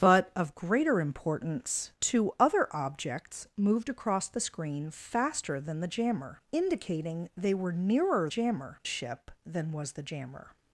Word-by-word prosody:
But, 185 0 +9
of 165 -5 -1
greater 235 - +3
importance, 160 - -2
two 225 -6 +4
other 285 - +7
objects 140 +1 -5
moved 210 +2 +3
across 210 -8 0
the 240 - -5
screen 150 -7 -3
faster 235 - -1
than 155 +2 -5
the 180 - -2
jammer, 230 +5 -2
indicating 175 - -1
they 195 +1 +2
were 185 -2 -1
nearer 205 - +3
jammer 230 +8 -2
ship - - -5 0.2
than 160 -2 -4
was 150 -3 -5
the 150 - -9
jammer. 140 -3 -10
180 Hz, 140 wpm, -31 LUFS, 155-230 Hz, 0.2 s, But